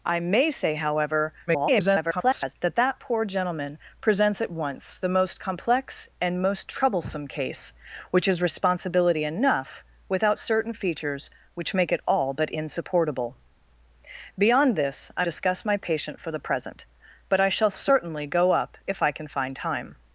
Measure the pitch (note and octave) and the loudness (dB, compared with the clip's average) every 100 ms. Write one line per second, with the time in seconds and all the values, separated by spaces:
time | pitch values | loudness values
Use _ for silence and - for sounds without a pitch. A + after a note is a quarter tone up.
0 | - E3+ F3 G#3 D#4 - E3+ D3+ D3+ D3+ | -2 -2 2 2 2 0 -2 0 -2 0
1 | D3+ D#3 D#3 - - D#3+ D3+ A#3+ F3 G3 | 0 0 -2 -4 -2 0 4 2 4 2
2 | D#3+ F3 B3+ C4 C3+ - F3 A#3 C4 - | 0 0 0 0 -4 -2 0 2 0 -2
3 | - A3+ A3 F#3+ F3+ D#3+ C#3+ D3 - - | -2 -2 0 -2 -2 -2 -6 -10 -18 -2
4 | - G3 G#3 G3+ A3+ D#3+ C#3+ C3 - - | 2 4 2 2 -4 -2 -4 -4 -6 -2
5 | F#3 F#3 F#3 - - F3+ - B3+ - - | 0 2 0 -2 -6 -4 0 0 0 -8
6 | - _ F3+ F3+ F#3 G3+ - - C4+ F#3+ | -8 _ -2 0 0 -2 -8 0 0 0
7 | - D3+ C#3+ - C3 C3+ - - - - | -2 -6 -6 -4 -4 -4 -6 -8 -18 -18
8 | - F3+ F#3+ F3 F3 - F#3 F3+ F#3 F3+ | 0 2 2 2 0 2 0 2 0 2
9 | F3 D#3 D3+ E3 C4+ D3+ C3+ - - - | 4 2 -2 0 2 2 -2 -16 -20 -20
10 | _ F#3 G#3+ G#3 - A3 A3 A3 F#3 D#3 | _ 0 2 2 2 0 0 -4 -4 -2
11 | D3 C#3 - _ _ - D#3+ F#3+ F3+ E3+ | -4 -6 -10 _ _ -6 -2 0 2 0
12 | - F#3 C3+ C3+ D#3 D#3 D#3 - - F3+ | 2 0 0 -2 -2 -2 -4 -4 0 0
13 | D#3 C3 A#2+ - _ _ _ _ _ _ | 0 -2 -6 -8 _ _ _ _ _ _
14 | - - - - G#3 B3 C#4+ F3 C#3 C#3 | -20 -18 -16 0 4 6 4 2 0 -2
15 | - - F3 - F#3 F#3 G#3+ G#3 - D#3 | -4 -2 -2 0 0 0 0 -2 0 -2
16 | - - E3+ D3+ - C3 - - - _ | -2 -8 -8 -8 -4 -4 -4 -14 -20 _
17 | - - _ F#3+ G3 - G#3+ - - C#4 | -20 -20 _ 2 2 2 2 2 2 2
18 | F3 D3+ D3 F3 F3+ D#3+ B2+ - - G3 | 2 -6 -2 2 4 4 0 -8 -8 0
19 | D3+ - D3+ C#3+ C3 C3 E3+ C3+ - - | 0 -2 -6 -4 -4 -4 -4 -4 -6 -16
20 | _ | _